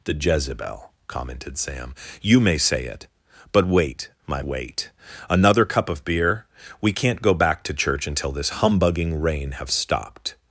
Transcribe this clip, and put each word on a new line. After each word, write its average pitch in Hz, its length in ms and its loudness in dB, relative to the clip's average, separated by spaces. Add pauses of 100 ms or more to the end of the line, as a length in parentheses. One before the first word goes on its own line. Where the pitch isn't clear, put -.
"The 82 100 -2
jezebel!" 67 760 -4 (140)
commented 64 520 -10
Sam. 64 340 -8 (280)
"You 113 180 6
may 95 180 4
say 64 280 0
it; 53 200 -12 (460)
but 95 160 4
wait, 90 420 2 (160)
my 69 180 -6
wait. 65 460 -8 (380)
Another 101 360 6
cup - 260 0
of 73 140 -6
beer? 85 420 0 (340)
We 107 120 2
can't 123 300 -2
go 95 120 4
back 80 300 2
to 80 100 -4
church 71 320 -2
until 73 240 -4
this 69 300 -6
humbugging 87 600 2
rain 73 320 -2
have - 200 -8
stopped." - 640 -6 (140)